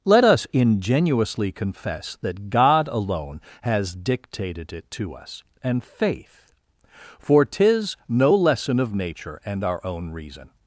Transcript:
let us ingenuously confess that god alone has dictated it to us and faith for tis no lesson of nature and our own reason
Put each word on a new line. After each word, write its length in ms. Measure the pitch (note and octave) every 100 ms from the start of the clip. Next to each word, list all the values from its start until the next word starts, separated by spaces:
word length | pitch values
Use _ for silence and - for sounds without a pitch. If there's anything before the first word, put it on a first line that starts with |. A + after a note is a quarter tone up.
let 200 | - A3
us 240 | A#3+ D#3 -
ingenuously 1000 | C3+ A#2+ G#2 F#2 C3+ E3+ B2 G#2+ - G2+
confess 640 | - G2 - - D#2+ - -
that 260 | G2+ F2+ G2+
god 380 | A#2+ C3 D#3 D3+
alone 520 | A#2 G2 F2 C#2+ D2 - -
has 320 | A#2+ G#2+ G2
dictated 760 | F2+ F#2 B2+ _ - F#2+ E2+ D#2+
it 180 | E2+ _
to 220 | - G2
us 300 | C2 - - _ _
and 220 | B2+ B2
faith 720 | - - G#3 B2+ - _ _ _ _ _ _ - - -
for 260 | - D3
tis 540 | C3+ - G3+ A3+ G#3 - -
no 260 | A#2+ C3+
lesson 460 | G3+ E3+ B2+ - B2
of 160 | B2
nature 480 | G2+ F2+ D#2+ F#2 F2+
and 200 | - G2+
our 200 | F#2+ F2+
own 280 | F#2 F2 E2+
reason 400 | D#2+ D2+ C#2+ B1+ _